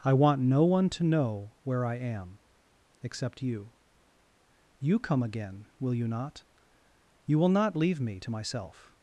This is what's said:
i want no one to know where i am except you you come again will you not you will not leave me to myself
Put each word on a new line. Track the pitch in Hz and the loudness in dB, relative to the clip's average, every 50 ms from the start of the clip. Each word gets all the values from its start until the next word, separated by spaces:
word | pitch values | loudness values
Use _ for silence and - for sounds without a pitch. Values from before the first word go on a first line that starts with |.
| - | 4
i | 135 135 | 4 4
want | 131 143 147 143 135 | 6 6 6 4 4
no | 127 127 135 139 160 | 2 4 6 6 6
one | 175 185 185 190 180 | 6 4 4 2 0
to | - - 170 | 0 0 2
know | 160 160 160 139 113 107 101 101 107 _ _ _ | 2 4 2 2 0 -4 -6 -10 -14 _ _ _
where | 131 127 123 123 | -4 -2 -2 -2
i | 120 117 | -2 -4
am | 123 127 123 113 101 92 90 98 104 _ _ _ _ _ _ _ _ _ _ _ _ - | -4 -6 -6 -6 -6 -8 -12 -16 -20 _ _ _ _ _ _ _ _ _ _ _ _ -12
except | 123 - - 143 120 - - | -12 -8 -6 -6 -8 -6 -6
you | 131 127 117 104 101 113 _ _ _ _ _ _ _ _ _ _ _ _ _ _ _ _ _ _ _ _ _ _ | -6 -4 -4 -6 -8 -14 _ _ _ _ _ _ _ _ _ _ _ _ _ _ _ _ _ _ _ _ _ _
you | 135 147 196 226 | 0 0 0 0
come | - - 160 131 | 0 0 0 0
again | 120 110 107 113 104 95 95 101 107 - _ _ | 0 -2 -6 -8 -10 -10 -12 -16 -18 -20 _ _
will | 131 127 123 | -4 -2 -2
you | 117 120 | -2 -2
not | 113 113 117 131 147 _ - _ _ _ _ _ _ _ _ _ _ _ _ _ _ _ _ _ - | -2 -4 -6 -8 -10 _ -18 _ _ _ _ _ _ _ _ _ _ _ _ _ _ _ _ _ 0
you | 147 151 | 2 4
will | 170 180 | 4 4
not | 190 196 214 214 175 | 4 4 2 0 0
leave | 156 160 180 185 143 | 0 0 0 0 0
me | 123 113 101 | -4 -6 -6
to | 92 - - | -8 -8 -8
myself | 113 107 107 - - 120 95 80 - - - - _ _ | -6 -6 -6 -6 -6 -8 -8 -10 -16 -20 -20 -20 _ _